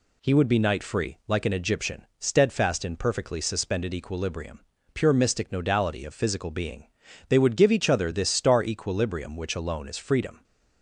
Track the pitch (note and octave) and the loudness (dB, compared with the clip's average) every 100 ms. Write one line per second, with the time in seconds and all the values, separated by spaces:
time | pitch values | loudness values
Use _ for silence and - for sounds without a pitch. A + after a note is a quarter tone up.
0 | _ _ - C#3 B2 A#2 G#2+ G2 - G2+ | _ _ 2 2 4 4 2 0 -2 -2
1 | C2+ - - G#2+ G#2+ F#2+ F2 G2+ - - | -2 -8 -2 0 0 -2 -2 -2 -4 -10
2 | _ _ - - C3+ - G2 E2+ F2+ E2 | _ _ 0 2 2 2 -2 -2 -6 -4
3 | A#2+ G#2 - E2 - - - F#2 F2 F2+ | -4 -4 -6 -6 -4 -6 -4 -4 -2 -6
4 | - F2+ F#2+ D#2+ - - _ _ _ - | -6 -4 -4 -6 -12 -18 _ _ _ 0
5 | D#3 C3 B2+ - G2 F#2 F2+ G2+ F#2 C2 | 2 4 2 0 -4 -4 0 0 0 -4
6 | D2 - A2+ G2 E2+ D#2+ D#2+ C#2 - _ | -12 -4 -2 -2 -6 -6 -6 -8 -20 _
7 | - - _ C3 C3 A2 G3+ A3 - B2 | -20 -20 _ 4 4 6 4 6 2 2
8 | E2+ F#2+ F2+ - C3 B2 A2 A2 G#2 F#2 | 0 -2 -2 0 4 4 2 -6 -4 -2
9 | A#2 E2+ C#2+ D#2+ D#2+ F2 E2 D#2+ C#2+ - | -2 -4 -8 -10 -6 -6 -4 -6 -8 -14
10 | - C3+ - - _ _ _ _ | -2 -2 -2 -14 _ _ _ _